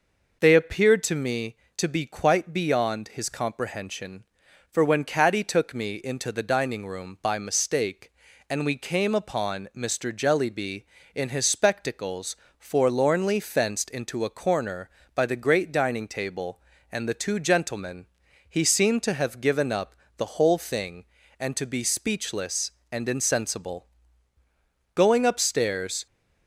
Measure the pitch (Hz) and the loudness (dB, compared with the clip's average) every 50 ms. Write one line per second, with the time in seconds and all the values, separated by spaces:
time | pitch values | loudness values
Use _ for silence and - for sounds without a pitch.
0 | _ _ _ _ _ _ _ _ - 160 160 160 160 - - - 208 214 220 214 | _ _ _ _ _ _ _ _ 6 8 8 8 6 2 0 4 6 6 6 6
1 | - - 170 147 135 127 120 117 113 110 - _ _ _ _ - - 160 143 165 | 4 -4 -4 -2 -2 -2 -2 -2 -4 -6 -10 _ _ _ _ -4 -4 -2 -2 -4
2 | 143 - - - - 151 165 185 - 175 156 185 175 151 139 123 117 113 110 107 | -4 -4 -8 2 4 4 4 4 2 -4 -4 -2 0 2 2 2 2 0 -2 -6
3 | 107 - - - 113 - - - 123 113 - - 123 107 - 107 95 95 - - | -8 -12 -10 -8 -8 -8 -4 -4 -4 -4 -4 -6 -8 -6 -6 -10 -10 -10 -10 -10
4 | 98 92 95 95 - _ _ _ _ _ _ _ _ _ _ 165 156 147 156 151 | -12 -12 -14 -18 -20 _ _ _ _ _ _ _ _ _ _ 2 4 4 4 2
5 | 147 - - 160 156 175 180 214 202 - - 170 156 - - 120 110 104 101 - | 2 -2 2 4 4 4 4 0 -4 0 0 0 0 0 -6 -6 -6 -6 -6 -8
6 | - 131 127 127 - 123 110 117 110 104 131 131 135 131 120 107 101 98 95 92 | -8 -8 -8 -6 -8 -6 -6 -6 -2 0 0 0 0 -2 -4 -6 -6 -8 -8 -8
7 | 92 92 95 _ - 107 107 107 101 101 - - - - - 143 117 98 95 _ | -10 -12 -14 _ -2 -2 -2 -2 -4 -2 -2 -2 -2 0 0 0 0 -2 -4 _
8 | - _ _ _ _ - - _ _ _ 139 147 147 147 143 139 - - 170 185 | -20 _ _ _ _ -20 -20 _ _ _ -4 -2 0 -2 -2 -4 -6 -4 -2 0
9 | 202 202 220 214 - - - 117 104 101 98 98 95 - _ 123 123 113 - - | 0 2 0 -2 -4 -4 -4 -4 -2 -2 -4 -6 -10 -12 _ -8 -4 -4 -4 -4
10 | - 123 113 107 127 139 151 151 131 117 101 107 101 95 95 101 _ _ _ - | -4 -8 -6 0 2 2 2 2 2 -2 -2 -4 -6 -6 -6 -8 _ _ _ -20
11 | - _ _ - 135 123 131 139 123 - - - - 202 196 - - 131 - - | -20 _ _ -6 -4 -4 -2 -2 0 0 2 4 4 4 4 2 -6 -8 -6 -4
12 | 101 95 92 92 92 - - _ _ _ _ _ - - - 143 131 127 123 127 | -6 -6 -6 -6 -8 -10 -12 _ _ _ _ _ -12 0 4 4 6 6 6 4
13 | 131 143 160 180 190 196 208 214 - - - 143 117 107 104 - - - - 123 | 4 4 4 2 2 0 0 0 -2 0 0 2 2 2 0 -6 -6 -6 -6 -10
14 | 117 - - 120 113 107 _ - - 190 180 156 120 104 92 90 92 _ _ _ | -8 -6 -4 -2 -4 -4 _ -2 0 2 2 2 0 -4 -6 -8 -10 _ _ _
15 | - _ _ - 127 123 131 120 117 135 156 185 180 170 147 151 135 127 120 113 | -20 _ _ 0 0 0 0 -2 2 4 4 4 2 0 0 0 0 2 0 -4
16 | 110 - - 107 101 98 90 92 90 87 92 _ _ _ _ _ _ _ - 117 | -6 -6 -6 -6 -6 -4 -4 -6 -8 -8 -8 _ _ _ _ _ _ _ -8 -4
17 | 117 113 117 - - 202 208 202 147 165 180 170 165 - 123 104 95 90 90 90 | -2 -4 -4 -2 -2 -2 -2 -2 2 2 2 2 2 -4 -8 -8 -8 -10 -12 -14
18 | 92 _ _ _ _ _ _ _ _ _ - 165 160 - - - 196 214 233 226 | -18 _ _ _ _ _ _ _ _ _ -2 0 2 2 4 4 4 4 4 0
19 | - 226 175 135 147 120 - 123 117 139 139 143 143 127 113 101 95 - _ _ | 0 -2 -2 -2 -2 -4 -4 0 0 0 2 2 0 0 -2 -4 -4 -8 _ _
20 | _ _ _ - 117 - - - 156 160 175 170 - - 131 110 98 90 87 90 | _ _ _ -6 -6 -6 0 2 4 4 4 2 -2 -6 -4 -4 -4 -6 -10 -16
21 | 90 _ _ _ _ _ _ _ 131 135 135 - 139 123 123 123 117 - - - | -20 _ _ _ _ _ _ _ -6 -6 -4 -6 -6 -4 -4 -4 -2 -2 -4 -2
22 | _ 220 214 196 - - - 104 92 90 - - - - _ _ _ _ 123 120 | _ -2 -2 -2 -4 -6 -6 -6 -6 -4 -4 -6 -6 -6 _ _ _ _ -6 -4
23 | 117 123 127 135 - - 139 117 110 - - 107 87 92 87 87 _ _ _ _ | -2 -2 -2 0 0 0 0 0 -2 -4 -8 -8 -8 -10 -10 -10 _ _ _ _
24 | _ _ _ _ _ _ _ _ _ _ _ _ _ _ _ _ _ _ _ - | _ _ _ _ _ _ _ _ _ _ _ _ _ _ _ _ _ _ _ 4
25 | 185 208 233 240 247 240 240 - - - - 139 117 104 98 95 92 95 - - | 6 6 6 4 4 2 2 2 -4 -2 0 0 0 2 0 -2 -4 -6 -8 -10
26 | - _ _ _ _ _ _ _ _ | -10 _ _ _ _ _ _ _ _